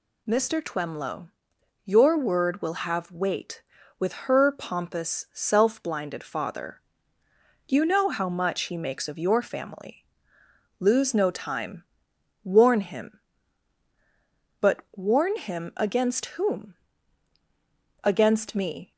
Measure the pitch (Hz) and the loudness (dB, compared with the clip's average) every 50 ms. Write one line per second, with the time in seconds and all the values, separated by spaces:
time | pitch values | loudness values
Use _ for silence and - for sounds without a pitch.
0 | _ _ _ _ _ 214 220 262 262 - 320 320 302 - - 196 175 170 160 151 | _ _ _ _ _ -2 0 0 0 0 -2 -4 -4 -4 -6 -4 -4 -4 -6 -6
1 | 143 123 87 - 175 - _ _ _ _ _ _ _ _ _ _ _ - 185 220 | -6 -6 -8 -10 -12 -18 _ _ _ _ _ _ _ _ _ _ _ 4 6 8
2 | 254 302 330 311 269 220 180 175 175 175 175 196 - 160 160 - - 170 170 175 | 8 8 6 2 0 0 2 2 2 0 -2 -4 -6 -6 -6 -6 -4 -4 -4 -4
3 | 170 - 175 170 190 196 175 - - - - - _ _ _ - - - _ _ | -4 -8 -6 -4 -2 -2 -2 -4 -6 -12 -16 -18 _ _ _ -20 -20 -20 _ _
4 | 185 180 - - - - 262 262 277 285 277 - - - 180 180 175 175 - 170 | -4 -4 -4 -6 0 4 6 6 6 4 2 -2 -10 -6 -6 -6 -6 -4 -6 -6
5 | 165 - - - - _ _ - - - 220 208 220 226 220 - - 170 160 147 | -6 -6 -6 -8 -10 _ _ -8 -2 2 4 4 4 4 2 -6 -8 -6 -6 -6
6 | 151 147 - - - - - 156 143 117 - - 64 76 - _ _ _ _ _ | -6 -8 -10 -10 -12 -8 -4 -4 -4 -4 -4 -8 -10 -10 -12 _ _ _ _ _
7 | _ _ _ _ _ _ _ _ _ _ _ _ _ - 262 285 311 320 370 403 | _ _ _ _ _ _ _ _ _ _ _ _ _ 0 2 2 2 4 2 2
8 | 392 381 254 214 190 180 180 180 180 175 - - - - 175 170 165 135 135 - | 2 0 0 -2 -4 -4 -2 -2 -2 -2 -2 -4 -6 -6 -6 -6 -4 -6 -6 -6
9 | - - 147 170 165 185 214 240 233 - - 139 - - - - - - - _ | -8 -8 -6 -4 0 0 0 0 0 -4 -8 -10 -8 -10 -12 -14 -16 -18 -18 _
10 | _ _ _ _ _ _ _ _ _ _ _ _ _ _ _ _ 185 196 233 269 | _ _ _ _ _ _ _ _ _ _ _ _ _ _ _ _ 4 4 4 4
11 | 277 262 - 214 196 185 175 - - 151 135 120 107 90 - 165 _ _ _ _ | 2 2 2 2 2 2 0 -4 -8 -6 -4 -4 -6 -8 -10 -14 _ _ _ _
12 | _ _ _ _ _ _ _ _ _ 185 185 214 233 247 247 214 190 165 165 123 | _ _ _ _ _ _ _ _ _ 4 6 6 6 8 4 2 -2 -4 -10 -12
13 | 98 - _ _ _ _ _ _ _ _ _ _ _ _ _ _ _ _ _ _ | -12 -14 _ _ _ _ _ _ _ _ _ _ _ _ _ _ _ _ _ _
14 | _ _ _ _ _ _ _ _ _ _ _ _ - 202 - - _ _ - 196 | _ _ _ _ _ _ _ _ _ _ _ _ 2 2 2 2 _ _ -14 -6
15 | 185 202 226 277 330 381 415 - - - 175 170 170 165 - - - 202 - 247 | 0 2 2 2 2 0 -2 -4 -6 -6 -6 -6 -8 -8 -4 -4 -4 0 0 0
16 | 254 247 247 - - - - - 370 427 - - - 208 - _ _ _ _ _ | 0 0 -2 -4 -8 -10 -6 -2 -2 -2 -2 -4 -8 -16 -20 _ _ _ _ _
17 | _ _ _ _ _ _ _ _ _ _ _ _ _ _ _ _ _ _ _ _ | _ _ _ _ _ _ _ _ _ _ _ _ _ _ _ _ _ _ _ _
18 | - 208 190 214 214 214 220 214 214 - - 202 190 170 - 170 180 _ _ | -2 0 2 4 4 4 4 2 -2 -4 -4 -4 -4 -4 -6 -10 -14 _ _